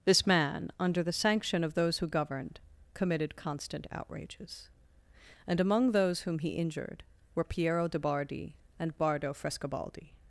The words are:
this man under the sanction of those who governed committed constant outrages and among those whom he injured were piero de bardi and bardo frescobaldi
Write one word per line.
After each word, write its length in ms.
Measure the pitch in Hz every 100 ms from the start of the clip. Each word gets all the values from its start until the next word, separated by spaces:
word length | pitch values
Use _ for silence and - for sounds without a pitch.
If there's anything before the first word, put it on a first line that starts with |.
this 220 | - 185
man 460 | - 180 143 156 - -
under 240 | 180 175
the 80 | 170
sanction 520 | 170 214 214 - 180
of 120 | 165
those 240 | 165 170 165
who 80 | 165
governed 520 | 156 147 135 131 - - - -
committed 400 | - 185 160 151
constant 500 | - 160 147 - 151 -
outrages 760 | - - - - - - - - - - - _ - - -
and 140 | - 170
among 320 | 185 214 254
those 300 | 208 185 180
whom 180 | - 160
he 180 | 156 92
injured 460 | 165 151 - - - - _
were 80 | -
piero 440 | 165 - 165 170 170
de 120 | 160
bardi 560 | 147 143 143 139 - - - -
and 180 | 165 -
bardo 340 | 156 147 143
frescobaldi 840 | 143 156 - 139 135 - - - - -